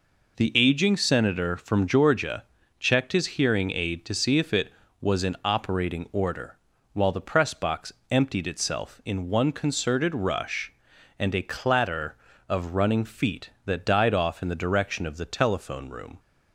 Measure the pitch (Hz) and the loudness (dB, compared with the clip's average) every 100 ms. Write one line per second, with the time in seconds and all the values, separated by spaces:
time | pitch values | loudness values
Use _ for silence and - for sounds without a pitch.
0 | _ _ _ - 113 117 127 143 196 196 | _ _ _ 0 2 6 4 4 2 2
1 | - 127 107 90 87 87 - 104 92 127 | 2 4 4 2 -2 -4 0 0 4 4
2 | 151 113 80 58 - _ _ _ - 127 | 4 2 -2 -8 -12 _ _ _ 2 2
3 | 127 185 156 - 131 104 92 - 85 85 | 2 -2 -2 0 2 2 0 -2 -4 -6
4 | - 101 - 147 156 101 - - _ _ | -6 -4 0 0 0 -2 -2 -12 _ _
5 | 101 95 92 90 104 104 - 92 90 82 | 0 0 0 -2 -2 -2 -2 -2 -2 -4
6 | 85 101 95 82 62 - _ _ _ 104 | -4 -2 -2 -4 -12 -16 _ _ _ 0
7 | 98 92 - 160 151 - 85 80 - - | 0 0 0 0 0 -2 -4 -4 -10 -20
8 | _ 127 135 98 87 82 - 62 50 - | _ 0 0 -2 -6 -6 -6 -6 -8 -12
9 | - 98 87 107 143 143 147 131 - 127 | -6 -6 0 0 0 -2 -4 -2 0 0
10 | 170 147 92 73 - - - _ _ - | 0 -2 -2 -2 -4 -8 -10 _ _ -20
11 | - _ 98 95 - - 127 127 107 82 | -20 _ -2 -2 -4 -4 2 2 2 -2
12 | 76 - _ - - 95 87 92 101 113 | -6 -12 _ -20 -4 -4 0 2 2 2
13 | 110 - 120 82 - _ - 87 - 101 | -2 -2 -2 -2 -14 _ -4 -2 2 4
14 | 117 98 85 - 92 82 90 101 98 - | 4 2 0 -2 -4 -2 0 0 0 -4
15 | 82 76 85 - 123 92 - 65 67 62 | -6 -6 -10 0 0 0 -6 -12 -10 -12
16 | 50 85 _ _ _ | -14 -18 _ _ _